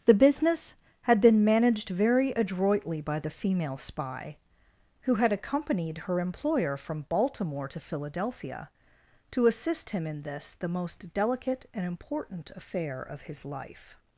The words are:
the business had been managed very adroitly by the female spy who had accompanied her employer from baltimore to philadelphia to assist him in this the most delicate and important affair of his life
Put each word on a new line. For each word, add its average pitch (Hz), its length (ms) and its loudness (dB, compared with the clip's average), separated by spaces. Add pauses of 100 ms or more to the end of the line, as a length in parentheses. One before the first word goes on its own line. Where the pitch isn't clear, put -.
the 240 100 10
business 294 580 4 (300)
had 240 180 6
been 220 240 8
managed 220 440 2
very 240 420 2
adroitly 190 680 0
by 151 180 -4
the 151 100 -6
female 170 480 -2
spy 135 600 -8 (640)
who 254 140 2
had 214 160 2
accompanied 185 680 -2
her 180 200 -2
employer 180 560 0
from 151 320 -8
baltimore 170 600 -2
to 143 160 -8
philadelphia 147 880 -8 (640)
to 240 140 4
assist 311 440 2
him 165 160 -4
in 151 160 -8
this 143 340 -8
the 175 120 -6
most 175 440 -6
delicate 247 600 -2
and 185 100 -4
important 180 720 -8
affair 156 480 -6
of - 200 -12
his 147 220 -12
life 135 540 -12 (180)